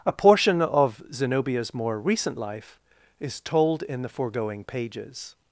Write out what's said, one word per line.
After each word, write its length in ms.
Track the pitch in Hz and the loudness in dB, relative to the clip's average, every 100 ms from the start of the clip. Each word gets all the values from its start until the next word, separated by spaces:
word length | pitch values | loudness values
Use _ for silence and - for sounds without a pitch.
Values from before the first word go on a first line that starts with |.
A 80 | - | -2
portion 520 | - 202 202 - 175 | 6 6 8 4 2
of 360 | 165 147 139 107 - | 2 4 2 0 -14
Zenobia's 640 | 131 131 135 135 123 113 | -4 0 0 0 -4 -4
more 240 | 123 113 107 | -4 -4 -2
recent 400 | 123 220 165 123 | -2 0 -2 -6
life 400 | 104 107 - - _ _ _ _ | -8 -10 -14 -20 _ _ _ _
is 220 | 143 - | -10 -8
told 420 | - 160 160 156 | -2 2 2 0
in 180 | - 127 | -4 -6
the 80 | 127 | -6
foregoing 560 | - 123 117 107 104 | -4 -4 -2 -4 -6
pages. 760 | 98 131 117 107 104 127 - _ _ | -8 -8 -8 -10 -12 -14 -18 _ _